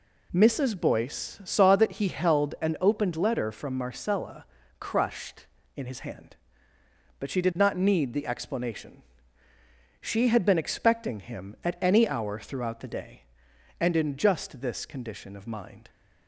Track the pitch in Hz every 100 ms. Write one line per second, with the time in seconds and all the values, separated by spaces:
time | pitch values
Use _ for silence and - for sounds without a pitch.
0 | _ _ _ 180 226 233 269 190 160 113
1 | 127 - - - 190 - 190 190 220 -
2 | 202 - 175 151 147 - 160 160 190 220
3 | 202 156 208 233 107 - 139 131 123 -
4 | - 196 107 120 - _ _ _ - 196
5 | 101 - - - - _ _ - 127 127
6 | 143 95 156 - _ _ _ _ _ _
7 | _ _ 139 190 180 170 202 180 196 190
8 | 131 135 135 120 - 131 120 107 104 113
9 | - _ _ _ _ _ _ _ _ _
10 | - 220 247 233 185 175 - - 226 233
11 | - 107 107 104 98 - 165 - 185 208
12 | 226 131 104 104 - 131 120 117 120 113
13 | - 120 _ _ _ _ _ _ 175 160
14 | 151 135 208 175 - 127 127 104 - 139
15 | 117 101 101 101 104 110 - 107 - _
16 | _ _